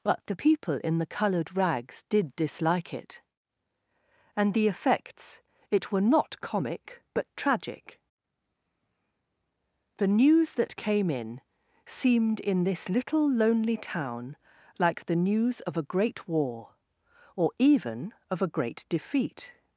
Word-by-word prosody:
But - - 0
the - - -4
people 300 - +2
in 165 0 0
the 165 - -1
coloured 185 -2 -1
rags 160 -10 -1
did 205 -11 +1
dislike 165 +2 -1
it; - - -10 1.1
and 205 -1 +2
the 215 -1 +3
effects 350 - -2 0.3
it 400 - +1
were 195 -1 +2
not 260 +10 +3
comic 485 -1 -5
but - - -2
tragic. - - -2 2.0
The 200 - +1
news 300 +10 +6
that 235 - -1
came 210 -4 0
in 120 -2 -6 0.4
seemed 230 -4 +2
in 185 -3 0
this 185 -1 -3
little 290 +8 +1
lonely 230 -2 +3
town 135 - -7 0.4
like 170 -3 +1
the 170 - 0
news 220 +7 +1
of 175 - -7
a 165 - 0
great 190 - -2
war, 130 -9 -3 0.6
or 165 -3 +1
even 230 - +3 0.2
of 185 0 -4
a 190 - +2
great 155 -7 -4
defeat. 280 - -3
195 Hz, 130 wpm, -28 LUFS, 165-230 Hz, 2.0 s, news